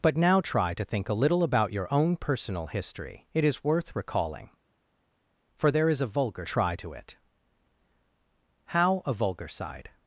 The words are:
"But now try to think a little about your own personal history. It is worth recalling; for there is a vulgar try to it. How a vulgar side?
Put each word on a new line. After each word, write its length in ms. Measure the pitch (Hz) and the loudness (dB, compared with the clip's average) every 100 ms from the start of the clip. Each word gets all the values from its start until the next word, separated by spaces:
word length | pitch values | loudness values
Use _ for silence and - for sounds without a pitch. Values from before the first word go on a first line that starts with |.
"But 160 | 160 143 | 2 4
now 240 | 175 190 | 4 4
try 320 | - 123 90 | 2 0 0
to 120 | 87 | -2
think 240 | 101 104 95 | -2 -2 -2
a 40 | |
little 300 | 107 143 175 | 2 2 2
about 300 | 160 117 104 | 2 2 2
your 180 | 101 92 | -2 0
own 240 | 143 165 175 | 2 2 0
personal 500 | - 131 - 90 80 | -2 -2 -2 -4 -4
history. 600 | 104 - - 71 - _ | -4 -4 -8 -12 -14 _
It 100 | 160 | 0
is 200 | 151 131 | 0 0
worth 320 | 147 165 - | 0 -2 -2
recalling; 540 | - - 101 80 78 - _ _ _ _ _ _ _ _ _ _ _ | -6 -2 -2 -2 -6 -14 _ _ _ _ _ _ _ _ _ _ _
for 140 | 151 | 2
there 180 | 143 160 | 4 2
is 140 | 139 | 2
a 40 | 127 | 0
vulgar 380 | 120 123 92 | 0 -2 -4
try 320 | 85 - 90 85 | -2 0 0 -2
to 140 | 85 | -8
it. 220 | 65 - - _ _ _ _ _ _ _ _ _ _ _ _ _ _ - | -12 -16 -20 _ _ _ _ _ _ _ _ _ _ _ _ _ _ -4
How 340 | 170 180 190 - | 2 2 2 -2
a 60 | |
vulgar 380 | 104 104 90 82 | 0 0 -2 -10
side? 400 | - 85 65 - _ | -8 -8 -10 -16 _